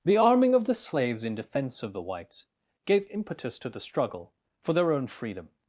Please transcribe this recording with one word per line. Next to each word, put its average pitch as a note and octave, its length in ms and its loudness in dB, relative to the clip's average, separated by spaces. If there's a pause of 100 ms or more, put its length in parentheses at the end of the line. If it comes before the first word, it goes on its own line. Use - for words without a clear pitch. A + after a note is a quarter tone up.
The G3 140 4
arming B3+ 380 6
of A#3 100 4
the B3+ 80 0
slaves A#2+ 500 -2
in A2+ 120 -2
defense B2+ 480 -4
of G#2 100 -10
the F#2+ 80 -6
whites F2 440 -10 (400)
gave G3+ 260 2
impetus G3 480 -8
to - 100 -8
the A2 140 -10
struggle F#2+ 500 -4 (300)
for E3+ 100 -2
their E3+ 200 2
own C3+ 160 0
freedom. F#2 420 -10 (180)